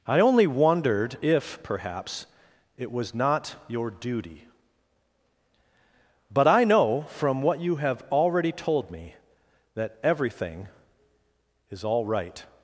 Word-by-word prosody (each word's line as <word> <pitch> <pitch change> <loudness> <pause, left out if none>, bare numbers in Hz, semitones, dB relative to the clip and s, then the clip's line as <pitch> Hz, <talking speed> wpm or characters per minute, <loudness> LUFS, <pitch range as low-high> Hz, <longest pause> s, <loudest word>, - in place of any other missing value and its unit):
I 135 +9 +3
only 230 -1 +7
wondered 135 -6 +2
if, 155 -2 0
perhaps, - - -7 0.5
it - - -9
was 120 -4 -6
not 140 +5 0
your 115 0 -4
duty. 110 -11 -8 1.9
But 140 +2 +5
I 230 +6 +7
know 215 - +4
from 140 -3 -2
what 170 +3 +1
you 175 0 -1
have 140 -5 -2
already 165 +4 +2
told 165 - -3
me 85 -1 -15 0.6
that 110 0 -6
everything 100 - -2 1.0
is 100 +1 -13
all 115 +2 0
right. 105 -5 -5
135 Hz, 120 wpm, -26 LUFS, 110-165 Hz, 1.9 s, only